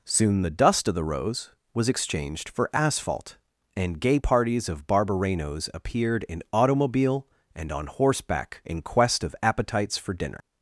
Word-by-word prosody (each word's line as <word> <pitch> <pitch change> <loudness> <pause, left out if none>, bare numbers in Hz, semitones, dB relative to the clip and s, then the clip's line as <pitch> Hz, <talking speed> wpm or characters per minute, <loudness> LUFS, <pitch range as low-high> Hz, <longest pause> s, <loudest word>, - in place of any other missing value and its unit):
Soon 100 -3 +4
the 85 -3 -1
dust 75 - +5
of - - +2
the 85 - -2
rose 80 -2 -4 0.2
was 115 0 0
exchanged 75 - -2
for - - -2
asphalt, 150 -2 0 0.4
and 90 -4 -3
gay 135 +3 +4
parties 120 -5 +2
of 75 -4 -7
Barbarenos 95 -7 0
appeared 115 -2 -2
in 85 0 -9
automobile 135 +2 +3 0.3
and 80 -1 -9
on 70 0 -6
horseback 135 - 0
in 80 0 -7
quest 120 +8 +3
of - - -6
appetites 105 -2 +1
for 100 - -6
dinner. - - -7
105 Hz, 155 wpm, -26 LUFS, 80-125 Hz, 0.4 s, dust